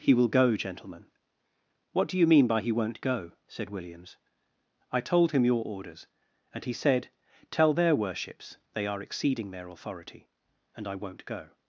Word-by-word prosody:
"He 135 - +7
will 120 -1 +4
go, 125 -2 +5
gentlemen." - - -8 0.9
"What - - +1
do 185 - -4
you 175 - +7
mean 155 -6 +8
by 115 -1 +1
he 115 +3 -1
won't 115 0 -2
go?" 115 -11 -3
said - - -8
Williams. 90 -3 -11 0.7
"I 125 - +1
told 170 +5 +3
him 135 -5 +4
your 120 -2 +3
orders; 95 -6 -10 0.5
and - - -8
he 125 - -3
said, 130 -1 +1 0.4
'Tell 155 -2 +4
their 170 -2 +4
worships 100 -8 -5 0.2
they 105 -1 -2
are 100 -1 -3
exceeding 115 0 -2
their 90 -1 -10
authority, 90 0 -12 0.5
and 105 - -9
I 100 - -5
won't 95 -1 -10
go.' - - -8
115 Hz, 175 wpm, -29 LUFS, 95-130 Hz, 0.9 s, mean